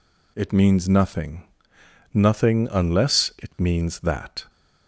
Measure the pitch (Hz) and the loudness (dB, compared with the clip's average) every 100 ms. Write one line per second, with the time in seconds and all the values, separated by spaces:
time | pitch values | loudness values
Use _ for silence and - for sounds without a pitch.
0 | _ _ _ - 101 98 98 95 90 98 | _ _ _ -8 -2 2 4 4 2 2
1 | 95 - 73 82 - _ _ _ _ _ | 2 -4 -10 -12 -20 _ _ _ _ _
2 | _ 104 104 110 117 113 117 98 87 85 | _ 2 2 2 0 0 -2 -2 0 0
3 | 139 - - - - - 90 85 85 - | 0 -2 -4 -10 -18 -4 -2 0 -4 -4
4 | 85 71 - - - _ _ _ | -6 -6 -10 -18 -18 _ _ _